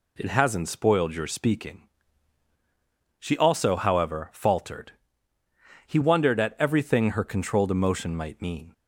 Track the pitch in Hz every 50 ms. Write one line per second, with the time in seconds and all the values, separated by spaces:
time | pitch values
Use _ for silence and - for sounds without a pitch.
0 | _ _ _ - - 92 92 110 139 135 110 90 82 - - _ - 110 107 95
1 | 85 80 80 82 78 - - - - 120 104 - - 78 80 - _ _ _ _
2 | _ _ _ _ _ _ _ _ _ _ _ _ _ _ _ _ _ _ _ _
3 | _ _ _ _ - - 147 - 151 165 160 - - 110 92 90 - 101 92 87
4 | 82 80 78 78 78 - _ - - 107 98 82 - - 78 78 76 - _ _
5 | _ _ _ _ _ _ _ _ _ _ _ _ _ - - - _ _ - 156
6 | 139 156 165 170 147 135 120 107 107 110 - - 151 143 151 151 143 - - 120
7 | 110 107 104 110 95 - - 98 87 - - 104 101 92 95 92 95 95 90 -
8 | - 87 82 82 78 78 - _ - 87 85 73 78 87 _ _ _